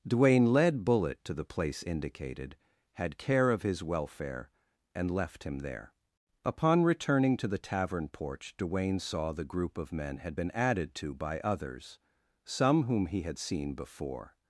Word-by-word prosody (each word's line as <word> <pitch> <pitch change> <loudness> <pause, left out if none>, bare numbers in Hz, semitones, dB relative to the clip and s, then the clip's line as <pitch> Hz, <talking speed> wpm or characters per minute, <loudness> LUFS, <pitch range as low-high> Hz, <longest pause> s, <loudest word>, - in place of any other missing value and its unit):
Duane 125 -1 +7
led 145 - +5
Bullet 120 0 +2
to - - -5
the - - -6
place - - -4
indicated, 70 -5 -7 0.4
had 85 -5 -5
care 130 -2 +4
of 115 - 0
his 95 -5 -1
welfare, 75 -6 -5 0.4
and 90 0 -1
left 90 -2 -3
him 70 -1 -6
there. 70 -3 -9 0.5
Upon 165 +2 +5
returning 140 -6 +4
to 115 - -3
the 100 -2 -2
tavern 90 -5 -3
porch - - -9
Duane 95 0 -1
saw 80 -2 -3
the 85 0 -6
group 90 +4 -4
of - - -6
men 70 -4 -5
had - - -9
been 90 0 -3
added 115 -9 +1
to 75 -3 -6
by 80 +3 -5
others, 65 -12 -5 0.5
some 145 +4 +4
whom 115 -7 +1
he 95 -1 -3
had 80 -4 -7
seen 70 -1 -4
before. 65 0 -9
90 Hz, 165 wpm, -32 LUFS, 75-120 Hz, 0.5 s, Duane